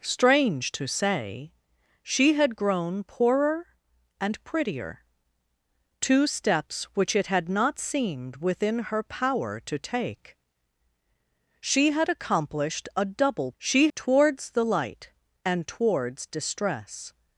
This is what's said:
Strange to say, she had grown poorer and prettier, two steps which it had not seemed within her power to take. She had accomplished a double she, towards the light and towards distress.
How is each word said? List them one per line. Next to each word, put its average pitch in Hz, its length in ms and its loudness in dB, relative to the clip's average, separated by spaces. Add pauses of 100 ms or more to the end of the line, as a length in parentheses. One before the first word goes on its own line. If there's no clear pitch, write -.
Strange 247 680 2
to 139 160 -6
say, 135 640 -4 (480)
she 285 320 2
had 294 220 2
grown 190 480 0
poorer 285 640 0 (520)
and 208 240 -4
prettier, 151 640 -4 (960)
two 269 260 4
steps - 600 -2 (100)
which 190 200 0
it 202 120 2
had 180 200 0
not 214 300 0
seemed 135 600 -4
within 185 420 0
her 220 240 -4
power 160 560 -4
to - 180 -6
take. 170 580 -6 (1200)
She 294 320 2
had 320 180 0
accomplished 156 840 -2
a 202 100 2
double 196 520 0
she, 285 380 4
towards 269 560 2
the 233 160 0
light 165 460 -2 (340)
and 180 220 0
towards 143 580 -2
distress. - 880 -6 (240)